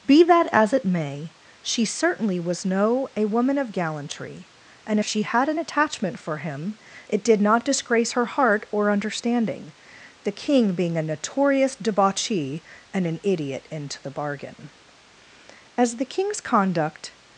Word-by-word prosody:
Be 290 +5 +9
that 340 -1 +6
as 215 +1 +5
it 265 -4 +2
may 160 -3 -3 0.3
she 235 -3 +1
certainly 215 - 0
was 175 +2 -4
no 215 +8 +1
a 210 +1 +1
woman 240 +6 +1
of 270 -6 -3
gallantry, 160 -1 -7 0.4
and 215 -1 +1
if 210 - +2
she 215 -1 -1
had 240 +7 +1
an 310 +2 -1
attachment 295 - -1
for 155 -2 -6
him 160 +6 -7 0.3
it 215 -1 -2
did 225 -3 +5
not 220 +3 +4
disgrace 235 -4 +1
her 245 -1 +1
heart 230 -6 +2
or 210 -1 +1
understanding, 215 +3 -1 0.5
the 205 - -2
king 230 -2 +2
being 170 -2 -2
a 160 - 0
notorious 270 - +1
debauchee 195 - 0 0.3
and 190 -3 -1
an 165 0 -4
idiot 150 -10 -3
into 145 -3 -9
the 140 - -10
bargain. 145 0 -9 1.1
As 240 -1 +2
the 270 - -2
king's 390 +9 -3
conduct 185 - 0
210 Hz, 155 wpm, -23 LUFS, 170-245 Hz, 1.1 s, Be